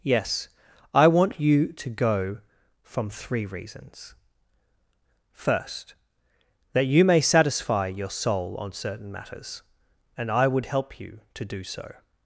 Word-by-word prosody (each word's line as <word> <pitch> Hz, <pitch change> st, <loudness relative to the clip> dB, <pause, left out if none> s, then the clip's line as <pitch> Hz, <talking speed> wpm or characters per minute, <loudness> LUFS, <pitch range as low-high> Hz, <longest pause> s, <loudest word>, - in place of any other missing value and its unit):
Yes, -, -, -1 dB, 0.4 s
I 145 Hz, +3 st, +9 dB
want 175 Hz, +3 st, +4 dB
you 150 Hz, +1 st, +3 dB
to 145 Hz, -4 st, -10 dB
go 105 Hz, -4 st, -2 dB, 0.4 s
from 115 Hz, -4 st, -6 dB
three 110 Hz, +2 st, -6 dB
reasons. 95 Hz, -3 st, -14 dB, 1.2 s
First, -, -, -4 dB, 0.8 s
that 130 Hz, +1 st, +3 dB
you 155 Hz, +7 st, +6 dB
may 175 Hz, -3 st, +6 dB
satisfy 140 Hz, -, +3 dB
your 95 Hz, +1 st, -7 dB
soul 95 Hz, -4 st, -3 dB
on 100 Hz, -2 st, -8 dB
certain 100 Hz, +2 st, -9 dB
matters 105 Hz, +1 st, -12 dB, 0.5 s
and 120 Hz, -1 st, -5 dB
I 125 Hz, +5 st, +3 dB
would 130 Hz, -2 st, -1 dB
help 135 Hz, -1 st, -4 dB
you 110 Hz, 0 st, -15 dB
to 120 Hz, -, -9 dB
do 100 Hz, -1 st, -9 dB
so. -, -, -11 dB
120 Hz, 130 wpm, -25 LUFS, 100-145 Hz, 1.2 s, I